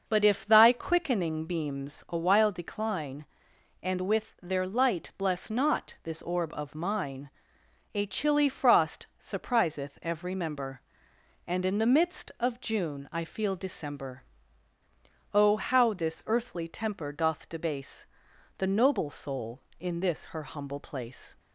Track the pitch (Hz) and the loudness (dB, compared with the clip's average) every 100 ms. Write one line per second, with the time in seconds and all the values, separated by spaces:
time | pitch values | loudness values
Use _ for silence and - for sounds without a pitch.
0 | _ 214 208 202 - 214 233 247 - 339 | _ 4 4 4 6 8 8 6 2 0
1 | 339 220 165 156 160 170 151 139 139 - | 2 0 0 -2 -2 -2 -2 -4 -6 -10
2 | - 170 170 208 214 185 - - 220 185 | -6 -2 4 4 4 0 -10 -6 -4 -2
3 | 147 139 151 _ _ _ _ _ 180 185 | -4 -8 -12 _ _ _ _ _ -4 -2
4 | 185 214 - _ 175 185 185 220 262 180 | 0 0 -2 _ -2 -2 0 2 2 0
5 | - - 190 175 - 220 294 220 - - | -6 -2 -2 -2 -4 0 0 0 -4 -12
6 | - 156 - 175 160 - 147 156 175 214 | -8 -8 -2 -2 -2 -4 -8 -6 -4 -2
7 | 143 135 143 _ _ _ _ _ _ 202 | -4 -8 -12 _ _ _ _ _ _ -4
8 | 208 - 294 294 285 - 254 196 156 - | -2 0 2 4 2 2 4 6 4 -4
9 | - _ - 190 - 240 175 147 143 - | -16 _ -8 -8 0 2 2 -2 -8 -6
10 | 165 165 180 190 165 143 135 131 _ _ | -6 -4 -4 -4 -4 -4 -6 -8 _ _
11 | _ _ _ _ - 180 185 202 226 277 | _ _ _ _ -4 -2 0 2 4 4
12 | 349 - - - 247 226 - 220 165 143 | 4 -2 -14 -4 -4 -2 -4 -2 -2 -4
13 | 139 165 165 - 208 185 185 - 147 143 | -6 -6 -6 -2 -2 -2 -6 -6 -8 -6
14 | 135 127 - _ _ _ _ _ _ _ | -8 -10 -18 _ _ _ _ _ _ _
15 | _ _ _ 208 208 208 - 254 240 190 | _ _ _ 4 4 2 2 4 4 2
16 | 160 - - 226 - 180 165 - 220 202 | -2 -4 -2 -2 -2 -8 -8 -4 -4 -4
17 | 147 147 160 156 - 160 165 143 131 - | -6 0 0 0 -8 -4 -2 -4 -6 -14
18 | - _ _ - _ - 190 202 262 240 | -16 _ _ -20 _ -4 0 4 4 4
19 | 147 - - 135 113 127 _ - 180 170 | -2 -6 -6 -4 -4 -8 _ -8 -4 0
20 | 185 151 - 160 147 147 139 143 - 139 | 0 -2 -6 -8 -8 -8 -6 -6 -6 -8
21 | 120 - - - _ | -6 -10 -16 -18 _